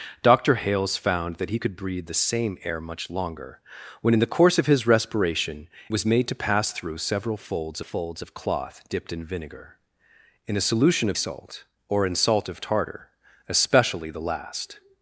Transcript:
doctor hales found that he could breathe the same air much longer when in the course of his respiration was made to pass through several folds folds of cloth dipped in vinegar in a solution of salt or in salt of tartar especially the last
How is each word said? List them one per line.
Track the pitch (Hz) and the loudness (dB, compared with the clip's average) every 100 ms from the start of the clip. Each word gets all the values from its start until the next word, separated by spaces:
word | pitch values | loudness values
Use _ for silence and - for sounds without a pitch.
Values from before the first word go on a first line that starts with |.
| - - | -18 2
doctor | 123 127 - | 6 6 6
hales | 117 101 101 95 - | 0 2 0 0 -2
found | 101 90 85 85 | 0 0 -2 -4
that | 92 | -4
he | 113 | -2
could | 110 | -4
breathe | 87 95 90 85 | -4 -6 -6 -6
the | |
same | 82 - 117 113 90 | -4 -2 -2 -2 -4
air | 90 82 | -6 -6
much | 80 85 - | -8 -10 -6
longer | 90 87 78 65 - - - - - | -4 -4 -6 -14 -16 -20 -18 -18 -2
when | 117 | 2
in | 113 | 4
the | 113 | 2
course | - 175 170 | 6 4 6
of | |
his | 151 139 110 | 2 2 6
respiration | 113 - 110 90 80 - 73 76 - - | 4 4 0 0 0 -4 -8 -14 -20 -6
was | 110 110 | -2 2
made | 117 123 | 2 2
to | 123 | -4
pass | - 104 104 | 0 2 0
through | - 85 80 | -6 -8 -6
several | - 101 117 107 | -4 -2 -2 -6
folds | - 90 80 78 | -4 -4 -4 -8
folds | - 98 85 82 | -6 -4 -6 -8
of | - | -12
cloth | - - 78 67 - _ | -6 -2 -2 -4 -14 _
dipped | 95 - | -6 -6
in | 82 | -8
vinegar | 82 90 78 78 - _ _ _ _ _ _ _ - | -6 -8 -8 -14 -18 _ _ _ _ _ _ _ -4
in | 101 | -2
a | |
solution | - 113 147 - 107 | 0 4 4 4 0
of | |
salt | 90 - 71 - - - _ _ | -2 -6 -8 -14 -20 -20 _ _
or | 101 | 0
in | 95 | 2
salt | 87 - 107 92 | 2 2 2 0
of | 85 | -10
tartar | - 107 85 - - _ _ _ - | -2 0 -2 -8 -20 _ _ _ -4
especially | - - 131 117 90 80 | -2 6 6 4 -4 -8
the | 78 | -6
last | 82 78 69 - - - _ _ | -4 -6 -8 -12 -12 -16 _ _